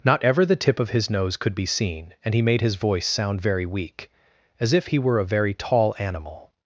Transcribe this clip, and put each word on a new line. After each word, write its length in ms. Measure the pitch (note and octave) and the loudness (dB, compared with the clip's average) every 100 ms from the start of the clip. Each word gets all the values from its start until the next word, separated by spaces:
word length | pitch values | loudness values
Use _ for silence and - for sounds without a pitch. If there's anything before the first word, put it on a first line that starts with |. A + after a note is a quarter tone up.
Not 220 | C3 C#3+ | 2 4
ever 220 | B2 C#3 | 4 4
the 120 | F3+ F#3+ | 2 2
tip 220 | - B2+ | 2 0
of 120 | A#2 | 0
his 200 | A#2+ G#2+ | 0 0
nose 260 | G#2 F#2+ - | 0 -2 -2
could 180 | A2 | -4
be 100 | G2 | -2
seen 500 | F#2+ - G2 D#2+ E2 - | -4 -2 -4 -4 -12 -8
and 80 | A2+ | -2
he 100 | A2+ | 2
made 180 | A2+ A#2+ | 2 2
his 160 | A#2 G2 | 0 0
voice 300 | A2 F#2 - | 0 0 -2
sound 340 | - G2+ G2+ | -2 -2 -2
very 260 | G#2 F#2+ F2+ | 0 0 -2
weak, 440 | G2 E2 - - _ _ _ _ _ | -4 -6 -12 -20 _ _ _ _ _
as 120 | A#2 | 0
if 160 | E3+ - | 0 2
he 120 | D3 | 0
were 200 | B2+ A2+ | 2 0
a 60 | |
very 300 | F#2 G#2+ G#2 | 2 0 0
tall 400 | G2 - A#2+ G#2+ - | -2 0 2 2 0
animal. 520 | G2+ F2+ D2+ - - _ | -6 -6 -10 -16 -20 _